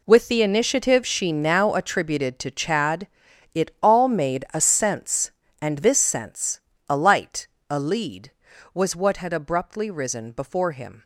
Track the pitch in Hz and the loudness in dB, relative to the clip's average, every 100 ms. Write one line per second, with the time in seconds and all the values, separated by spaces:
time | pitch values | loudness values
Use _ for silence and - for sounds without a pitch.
0 | - 233 - 233 208 208 233 262 254 254 | 8 6 6 0 2 2 0 0 2 2
1 | 247 - 185 151 156 175 208 185 - - | 2 -4 -2 0 2 2 2 0 -2 -4
2 | 160 147 131 127 135 - - 151 147 165 | -2 -2 -2 -4 -10 -8 -2 0 0 -4
3 | 196 _ _ _ _ 165 156 _ 208 226 | -8 _ _ _ _ -4 -4 _ 4 4
4 | 262 214 135 131 - 160 - - 214 160 | 4 2 0 -2 -6 -2 0 2 0 -2
5 | - - - _ _ _ 151 147 208 269 | -6 -6 -6 _ _ _ -6 2 2 2
6 | - 127 107 - - - _ _ - 143 | 0 -4 -8 -8 -8 -8 _ _ -4 2
7 | 180 170 - - - _ _ 147 143 220 | 4 4 0 -14 -14 _ _ -6 -2 -4
8 | 180 92 120 _ _ - - 175 190 175 | -6 -12 -20 _ _ -20 -12 -4 -2 0
9 | 196 190 180 165 147 170 180 214 220 165 | -2 -2 -6 -6 -2 -4 -4 -8 -8 -4
10 | 127 120 113 117 139 185 180 131 110 101 | -6 -6 -8 -10 -6 -2 -2 -4 -16 -16